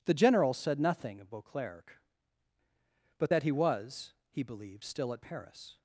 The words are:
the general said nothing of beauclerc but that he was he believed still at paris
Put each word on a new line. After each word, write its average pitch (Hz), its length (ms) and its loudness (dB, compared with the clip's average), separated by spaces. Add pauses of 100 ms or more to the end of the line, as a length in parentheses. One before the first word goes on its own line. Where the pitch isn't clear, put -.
the 175 100 4
general 165 400 6
said 143 240 -4
nothing 143 420 -2
of 95 80 -20
beauclerc 107 680 -10 (1200)
but 160 100 2
that 160 160 2
he 151 80 0
was 135 640 -2 (180)
he 143 120 -6
believed 104 420 -12
still 127 280 -6
at 117 120 -12
paris - 520 -14 (120)